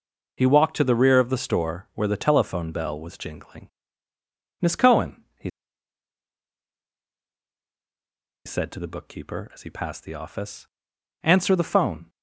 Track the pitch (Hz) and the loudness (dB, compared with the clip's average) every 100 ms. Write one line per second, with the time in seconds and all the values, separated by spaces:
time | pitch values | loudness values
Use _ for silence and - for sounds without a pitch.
0 | _ _ _ _ 127 147 156 - 127 117 | _ _ _ _ 4 6 4 0 2 4
1 | 131 131 123 127 - 95 80 87 - - | 6 6 2 -2 -2 -2 0 -6 -10 -4
2 | 104 101 - 147 107 90 82 80 80 76 | -2 0 2 2 2 -4 -4 -4 -6 -6
3 | 82 - - 80 82 82 90 _ _ _ | -10 -12 -12 -12 -16 -20 -20 _ _ _
4 | _ _ _ _ _ _ 170 - 254 185 | _ _ _ _ _ _ -2 4 4 4
5 | 85 - _ _ 92 _ _ _ _ _ | 0 -8 _ _ -12 _ _ _ _ _
6 | _ _ _ _ _ _ _ _ _ _ | _ _ _ _ _ _ _ _ _ _
7 | _ _ _ _ _ _ _ _ _ _ | _ _ _ _ _ _ _ _ _ _
8 | _ _ _ _ - - 80 - 85 80 | _ _ _ _ -8 -6 -6 -8 -10 -10
9 | _ - - 90 110 - - - 80 78 | _ -16 -10 -10 -12 -16 -16 -10 -10 -8
10 | - 80 78 - 104 - - _ _ _ | -12 -12 -10 -10 -10 -14 -20 _ _ _
11 | _ _ 156 185 - 185 165 202 131 78 | _ _ 2 2 2 0 2 0 0 -4
12 | - _ | -14 _